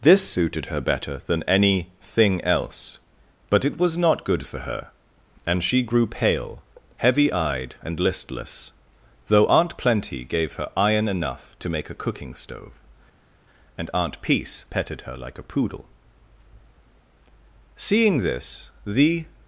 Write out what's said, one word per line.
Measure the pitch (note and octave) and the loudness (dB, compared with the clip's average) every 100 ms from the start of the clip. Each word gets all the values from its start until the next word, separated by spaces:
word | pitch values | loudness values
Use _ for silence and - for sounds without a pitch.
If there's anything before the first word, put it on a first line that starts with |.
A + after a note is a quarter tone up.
This | D3+ F#3+ - | 8 6 6
suited | - E2 D#2+ C#2 | 2 0 -2 -4
her | D2+ | -4
better | C2+ C#2 - C#2 - | 0 -2 -2 -8 -2
than | E2 | -2
any | - F#2+ G2+ F#2+ E2+ _ | 2 4 4 2 -2 _
thing | - - G#2 F#2 | -4 2 2 2
else, | - D#2+ A1+ - - - _ _ _ _ _ | 0 0 0 -2 -2 -4 _ _ _ _ _
but | G2+ | 2
it | C#3 - | 2 0
was | F3 E3 | 0 2
not | F3 C3 | 2 2
good | - F2 | 0 -2
for | - - | -2 -10
her, | - A1+ - _ _ _ _ _ | -6 -8 -10 _ _ _ _ _
and | - F2+ | -2 -2
she | - B2+ | 0 0
grew | A#2+ A#2+ A2+ | 2 0 0
pale, | - A2 D#2 G#1+ A#1 _ - _ - | 0 0 0 -4 -12 _ -20 _ 0
heavy | B2 B2+ D3 | 2 4 2
eyed, | F#2 D#2+ C2 B1+ - | 0 -2 -4 -8 -10
and | - E2 | -8 0
listless, | F#2 F2+ - B1+ A1 - - _ _ _ - _ - | 0 0 -8 -10 -10 -12 -14 _ _ _ -20 _ 2
though | G#2 | 4
Aunt | G#2 C3+ E3+ - | 6 4 2 -2
Plenty | B2+ A2 - C2 | 0 0 -2 -8
gave | B1 E2 D#2+ | -2 -2 -2
her | - D2 | -4 -6
iron | - G#2 G#2+ A2 | 0 0 2 0
enough | F#2+ C#2+ B1+ - - | -2 -4 -6 -16 -10
to | F2+ | -6
make | D#2+ - | -6 -6
a | |
cooking | - - A2 C2+ | -8 -8 -8 -12
stove, | - - A1+ G#1+ - _ - _ _ _ _ _ _ _ - | -12 -12 -12 -16 -20 _ -20 _ _ _ _ _ _ _ -10
and | E2 | -4
Aunt | F2+ E2+ - | -2 -2 -4
Peace | - C3 - - - | -2 -2 -2 -8 -4
petted | G#2 - C#2+ | -4 -4 -8
her | - B1+ | -10 -12
like | B1 - | -12 -14
a | |
poodle. | - C#3+ B2 - - _ _ _ _ _ - - _ _ _ _ _ _ _ _ _ - _ - | -6 -2 -2 -4 -16 _ _ _ _ _ -20 -20 _ _ _ _ _ _ _ _ _ -20 _ 0
Seeing | - A3 A3 D#3 | 2 4 2 2
this, | E2+ B1 - - - - G#2 | 0 -2 -6 -8 -14 -14 -4
the | G#2+ D3+ E3+ D#3 - | 2 2 2 -6 -18